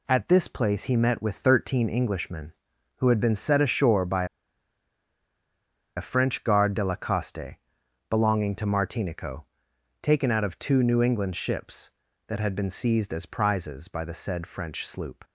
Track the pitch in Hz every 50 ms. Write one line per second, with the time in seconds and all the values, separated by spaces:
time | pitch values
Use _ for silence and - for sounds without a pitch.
0 | _ - 131 127 - - 180 185 - - - - 123 104 104 98 - - 127 117
1 | 117 120 117 - 107 107 - - - 131 131 120 - - 135 127 117 95 78 123
2 | 127 107 98 87 - - 90 78 76 80 - _ _ _ _ _ _ _ _ _
3 | 131 127 120 107 110 117 110 104 - - 147 143 147 - - - 139 123 107 98
4 | 92 90 95 92 90 90 _ _ _ _ _ _ _ _ _ _ _ _ _ _
5 | _ _ _ _ _ _ _ _ _ _ _ _ _ _ _ _ _ _ _ 87
6 | - - - 127 127 131 - - _ 117 104 104 101 101 98 101 101 95 90 -
7 | - - 104 87 - - - 80 71 67 - _ _ _ _ _ _ _ _ _
8 | _ _ 110 110 113 110 107 107 104 101 98 - 107 104 101 98 98 - - 120
9 | 104 87 80 - - 73 65 71 - _ _ _ _ _ _ _ _ _ _ _
10 | - 147 151 143 - 123 113 110 104 98 - _ - - 139 131 123 120 120 120
11 | 120 123 123 104 101 95 90 - - - 107 - - - - - - - _ _
12 | _ _ _ _ _ - 107 101 107 104 95 98 98 95 - - - 120 113 113
13 | 104 - - 82 - - - - 110 104 104 95 80 78 69 67 78 - - 80
14 | 80 80 82 - - - 90 87 85 - - - 87 80 78 - - - - 98
15 | 82 69 62 _ - _